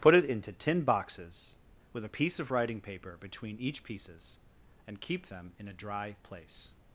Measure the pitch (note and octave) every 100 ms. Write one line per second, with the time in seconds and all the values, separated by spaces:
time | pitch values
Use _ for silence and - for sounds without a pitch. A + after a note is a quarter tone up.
0 | D#3 F3 C#3+ A2+ G2+ - - F3 C3 G#2+
1 | - - E2+ - - - - - - A#2+
2 | G#2 - D#3+ - C3+ B2+ A#2 A2 G2+ F#2
3 | F#2+ E2+ G2 - G#2+ G#2+ B2+ - - G2+
4 | - E2 - - - - - - - G#2
5 | - F3+ - F#2 F2 - G#2 F#2 G#2 G2+
6 | G#2 G2+ - F2+ D#2+ - - - -